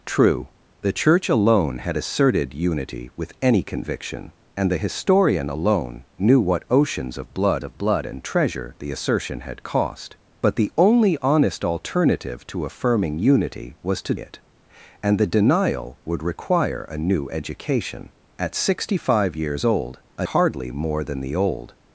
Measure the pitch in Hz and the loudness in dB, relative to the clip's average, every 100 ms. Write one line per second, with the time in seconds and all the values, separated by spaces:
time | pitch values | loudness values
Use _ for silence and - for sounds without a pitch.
0 | - - 110 67 65 _ _ _ 98 - | -4 4 4 4 -4 _ _ _ -4 0
1 | 156 175 - 135 104 110 78 64 87 76 | 2 2 2 2 4 4 2 -2 -4 -4
2 | - - 135 95 67 71 87 76 65 60 | -4 2 2 2 -2 -2 -2 0 -4 -10
3 | 62 - 82 - 131 110 - 65 55 69 | -12 -10 -10 -2 2 2 0 -6 -6 -8
4 | - 64 50 _ _ - 95 85 101 - | -8 -10 -12 _ _ -2 0 0 -2 -2
5 | - 190 175 87 71 73 92 98 62 58 | 2 4 4 0 -2 -2 0 0 -2 -12
6 | - - 104 135 90 87 - 127 147 - | -18 0 4 4 4 0 2 2 2 -2
7 | 65 69 64 92 98 76 71 - 101 90 | -6 -8 -8 0 0 0 -4 -4 0 0
8 | 73 65 - 175 139 78 60 - 71 67 | -2 -10 -4 0 0 -2 -10 -8 -8 -4
9 | - 113 - 64 67 60 - 135 78 - | 0 0 -2 -8 -8 -12 -4 -2 -2 -6
10 | - - _ _ 110 - 104 - 190 240 | -18 -20 _ _ 0 2 0 4 4 6
11 | 214 160 131 156 110 - 90 85 - 180 | 4 2 2 4 2 2 -2 -2 -2 0
12 | 165 87 65 60 - 95 73 - 123 117 | 2 2 -2 -10 -8 -6 -6 -4 0 0
13 | 82 78 117 135 76 64 60 73 90 95 | 0 0 4 4 2 -4 -12 -8 -4 -4
14 | - 62 53 - _ _ _ - - - | -2 -6 -6 -18 _ _ _ -20 -20 -4
15 | 104 101 98 107 107 175 175 65 60 64 | 0 2 4 4 4 4 0 -2 -6 -10
16 | - 82 82 - - 180 110 60 50 78 | -6 -2 -2 -6 0 0 0 -4 -6 -4
17 | 82 90 69 80 76 73 - 139 - 55 | 0 0 0 -6 -6 -10 -2 -2 -2 -12
18 | 50 _ _ - 90 - - 185 - 196 | -14 _ _ -6 -6 -2 -2 -2 -2 -2
19 | - 113 98 80 78 71 117 98 62 64 | 2 2 2 -2 -4 0 0 0 -2 -12
20 | _ - 90 170 175 71 62 67 80 76 | _ -6 -2 2 0 -2 -6 -4 -2 -2
21 | 71 67 67 78 98 58 58 _ _ | -4 -6 -4 -2 -2 -2 -10 _ _